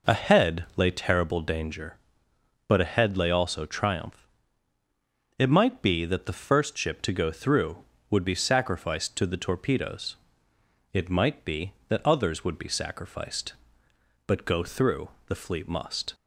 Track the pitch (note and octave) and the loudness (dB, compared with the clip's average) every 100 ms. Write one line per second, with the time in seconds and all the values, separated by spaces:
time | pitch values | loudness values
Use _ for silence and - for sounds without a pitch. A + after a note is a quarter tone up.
0 | - A2+ - G3+ F2+ E2 - - F#2 F2+ | 2 0 6 6 6 0 -6 0 0 2
1 | - F2+ E2 E2+ D#2+ D#2+ D#2+ D#2 D#2 - | 2 2 2 -2 -2 -4 -4 -8 -14 -16
2 | _ _ _ _ _ _ - G2 E2 - | _ _ _ _ _ _ 2 4 4 2
3 | A2 F#2+ E2+ F2 F2 - D#2 - G#2 E2+ | 2 2 2 2 2 -2 -8 -2 -2 -2
4 | A2+ - _ _ _ _ _ _ _ _ | -8 -16 _ _ _ _ _ _ _ _
5 | _ _ _ - B2+ D#3+ B3 - G2+ E2+ | _ _ _ -2 4 4 4 2 0 2
6 | E2+ F#2 - F2 - C#3+ D3 - E2 D2+ | 0 -2 -4 -10 2 2 2 -6 -6 -4
7 | - F#2+ E2 D#2 - C#3+ D#2+ E2+ - _ | -4 -2 -2 -2 0 2 0 -6 -20 _
8 | _ G2+ F#2 F2+ - C3 B2 F2+ F2 D#2+ | _ 0 0 -2 2 2 2 -4 -4 -4
9 | - - F#2+ F2+ - F2 - B2+ - - | -6 -4 -4 -2 -4 -4 -2 -2 -2 -8
10 | - - _ _ _ _ _ _ _ G2 | -12 -14 _ _ _ _ _ _ _ -4
11 | E2+ F2+ B2+ - - D#2 F#2+ _ _ A2 | 0 2 2 0 -8 -6 -8 _ _ 0
12 | D3 D#3 F#2+ D#2+ F2+ D#2+ E2+ - D#2 - | 2 2 0 -2 -6 -6 -8 -6 -6 -10
13 | - - - - - - _ _ _ _ | -12 -10 -10 -10 -12 -18 _ _ _ _
14 | _ _ - G2+ - E2+ E2+ - C3 D2+ | _ _ -2 -2 0 -2 -2 0 0 0
15 | D#2 _ _ - - E2+ E2 E2 - - | -8 _ _ -8 -4 -6 -4 -6 -6 -8
16 | - - | -10 -12